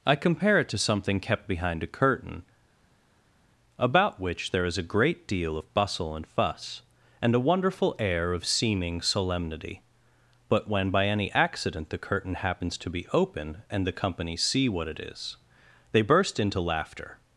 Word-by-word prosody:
I 135 Hz, -, +6 dB
compare 180 Hz, +6 st, +4 dB
it -, -, 0 dB
to 110 Hz, -, -3 dB
something 100 Hz, -2 st, +1 dB
kept 105 Hz, +1 st, -2 dB
behind 90 Hz, -3 st, -3 dB
a -, -, -4 dB
curtain, 135 Hz, -2 st, 0 dB, 1.3 s
about -, -, +4 dB
which 90 Hz, -2 st, -4 dB
there 90 Hz, -2 st, +1 dB
is 90 Hz, +3 st, -2 dB
a 85 Hz, -3 st, -6 dB
great 170 Hz, +1 st, +2 dB
deal 85 Hz, -6 st, -3 dB
of 80 Hz, -, -9 dB
bustle 95 Hz, -6 st, 0 dB
and 80 Hz, -, -10 dB
fuss, -, -, -3 dB, 0.4 s
and 120 Hz, 0 st, +3 dB
a 120 Hz, -, +5 dB
wonderful 185 Hz, +5 st, +2 dB
air 90 Hz, -4 st, 0 dB
of 85 Hz, -, -5 dB
seeming 90 Hz, -7 st, +1 dB
solemnity; 90 Hz, -2 st, -2 dB, 0.7 s
but 110 Hz, -3 st, +2 dB
when, 95 Hz, -2 st, 0 dB
by 100 Hz, +1 st, +3 dB
any 100 Hz, -2 st, 0 dB
accident, 80 Hz, 0 st, +1 dB
the -, -, -5 dB
curtain 90 Hz, -1 st, -4 dB
happens 90 Hz, -2 st, -3 dB
to -, -, -8 dB
be 90 Hz, 0 st, -6 dB
open 110 Hz, -, -1 dB
and 95 Hz, -2 st, -2 dB
the 95 Hz, -, -1 dB
company 85 Hz, -4 st, -4 dB
see 130 Hz, +10 st, +3 dB
what 85 Hz, -8 st, -3 dB
it 75 Hz, -, -9 dB
is, -, -, -9 dB, 0.6 s
they 110 Hz, -, +7 dB
burst 185 Hz, -, +4 dB
into 100 Hz, -4 st, 0 dB
laughter. 85 Hz, -3 st, -5 dB
95 Hz, 170 wpm, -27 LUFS, 85-115 Hz, 1.3 s, they